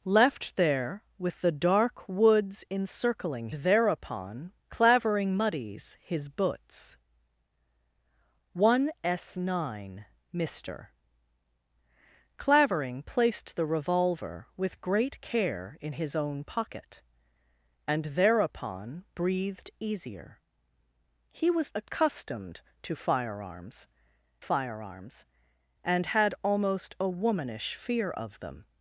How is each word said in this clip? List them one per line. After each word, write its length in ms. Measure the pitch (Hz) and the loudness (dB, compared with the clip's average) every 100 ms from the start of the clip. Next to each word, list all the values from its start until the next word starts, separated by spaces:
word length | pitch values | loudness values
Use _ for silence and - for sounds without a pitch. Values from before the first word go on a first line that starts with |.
Left 500 | 190 208 254 - - | 6 6 6 4 -6
there 480 | - 165 135 123 196 _ _ | 2 2 2 -2 -6 _ _
with 220 | 180 - | -4 2
the 100 | 175 | 0
dark 580 | 147 175 196 240 - - | 2 4 4 2 -2 -8
woods 560 | 185 220 214 196 196 - | 4 6 6 2 -10 -6
encircling 800 | 196 196 - 240 233 175 127 113 | -4 -4 -2 -2 0 -4 -4 -6
thereupon, 960 | 147 160 214 226 165 - 110 92 117 175 _ _ | -2 4 6 6 0 -4 -6 -6 -10 -12 _ _
CLAVERING 680 | - 226 247 226 208 196 190 | 4 6 6 4 0 2 2
MUDDIES 600 | 220 165 107 98 - - | 0 -2 -6 -10 -12 -14
HIS 280 | - 165 143 | -6 -6 -4
BOOTS 680 | - 185 - _ - - - _ _ _ _ _ _ _ _ _ _ _ _ _ _ _ | 0 0 0 _ -16 -16 -18 _ _ _ _ _ _ _ _ _ _ _ _ _ _ _
one 380 | 175 214 247 285 - | 4 6 6 2 -2
S 320 | - 180 - 185 | -2 -2 -6 -4
nine 720 | 185 180 147 107 98 95 - _ _ | -2 -2 -2 -6 -10 -12 -16 _ _
Mister 580 | 170 165 - - 80 - _ _ _ _ _ _ _ _ _ _ _ _ _ _ - | -4 -4 -4 -8 -10 -14 _ _ _ _ _ _ _ _ _ _ _ _ _ _ -4
Clavering 680 | - 285 277 170 131 127 | 4 6 6 2 -2 -6
placed 520 | - - 240 - - | -2 2 2 2 -8
the 100 | - | -4
revolver 840 | 156 160 143 180 180 170 85 85 - - | 0 0 2 2 2 0 -6 -10 -14 -6
with 240 | 185 - | -6 -4
great 400 | 175 202 262 - | -2 0 0 -6
care 560 | - 240 180 95 92 143 | -4 -2 0 -2 -8 -8
in 120 | 151 | -8
his 240 | 135 156 156 | -4 -2 -2
own 260 | 147 143 | -2 -4
pocket 600 | 143 - 220 - _ - _ _ _ _ _ _ _ _ - | -4 -6 -6 -10 _ -20 _ _ _ _ _ _ _ _ -2
and 200 | 151 151 | -2 -2
thereupon 1000 | 143 202 233 180 - 117 92 107 160 - | 4 4 4 0 -2 -8 -6 -8 -12 -12
breathed 560 | - 180 185 196 190 - _ | -4 -2 0 -4 -8 -18 _
easier. 600 | 214 208 123 95 67 - _ _ _ _ _ _ _ _ _ | -6 -6 -6 -12 -14 -20 _ _ _ _ _ _ _ _ _
He 220 | - 330 | -2 2
was 220 | 339 302 - | 2 0 -6
accustomed 840 | - - 311 - - 117 92 78 _ _ | -8 0 0 0 -8 -8 -8 -14 _ _
to 140 | - 160 | -8 -4
firearms 880 | - 135 120 104 95 87 92 - - _ _ _ _ _ | 0 0 0 -6 -8 -12 -14 -16 -20 _ _ _ _ _
firearms 840 | - 151 131 110 104 92 98 - - _ _ _ _ _ | -2 -2 0 -6 -10 -12 -14 -18 -20 _ _ _ _ _
and 240 | 175 180 180 | -2 0 2
had 260 | 220 208 - | 2 2 0
almost 540 | 208 208 202 190 - - | -2 0 0 -2 -6 -4
a 120 | 196 | -4
womanish 680 | 180 226 196 127 110 - - | 0 -2 0 -4 -6 -8 -8
fear 340 | - 240 190 | -4 -2 -2
of 300 | - 110 - | -4 -8 -8
them. 240 | 87 69 - _ | -12 -12 -20 _